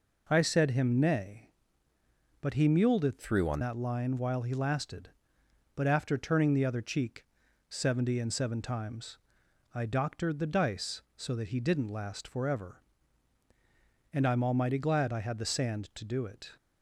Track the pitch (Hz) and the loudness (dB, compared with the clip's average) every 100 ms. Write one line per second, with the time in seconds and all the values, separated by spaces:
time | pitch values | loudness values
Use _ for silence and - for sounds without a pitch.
0 | _ _ _ 160 160 170 151 127 127 120 | _ _ _ 2 4 4 4 2 4 4
1 | 156 135 95 110 - _ _ _ _ _ | 4 2 -4 -16 -20 _ _ _ _ _
2 | _ _ _ _ 143 123 151 156 233 233 | _ _ _ _ -4 4 6 6 6 4
3 | 143 - - - 80 73 123 117 123 120 | 2 -2 0 2 4 0 -2 -2 -2 -2
4 | 123 127 123 127 120 131 135 147 - 92 | -2 -2 -2 -2 -2 -2 0 -2 -4 -12
5 | - _ _ _ _ _ _ - 139 151 | -14 _ _ _ _ _ _ -2 2 2
6 | - 135 - 160 151 139 131 120 - 151 | 2 -2 2 4 4 4 2 -2 -2 -2
7 | 117 - _ _ _ _ _ - 139 123 | -2 -6 _ _ _ _ _ -2 0 2
8 | 123 120 117 - 127 117 120 120 107 113 | 0 0 -2 -2 -2 -2 -4 -6 -6 -10
9 | - - _ _ _ _ _ 120 117 131 | -14 -18 _ _ _ _ _ -6 -2 0
10 | 147 - 170 147 156 190 147 92 - - | -2 -2 -4 -2 0 2 0 -2 -8 -10
11 | _ _ - 120 110 123 123 165 110 107 | _ _ -6 -4 -2 -2 0 0 -2 -6
12 | 101 98 - 123 135 127 90 - _ _ | -8 -10 -10 -4 -2 -4 -6 -16 _ _
13 | _ _ _ _ _ _ _ _ _ _ | _ _ _ _ _ _ _ _ _ _
14 | _ 147 131 123 123 127 127 135 151 156 | _ 0 2 2 2 2 0 0 0 0
15 | 127 117 104 110 113 - 123 107 98 - | 0 -2 -4 -4 -4 -2 -2 -2 -8 -12
16 | 107 127 110 - - - _ _ | -6 -4 -6 -10 -20 -20 _ _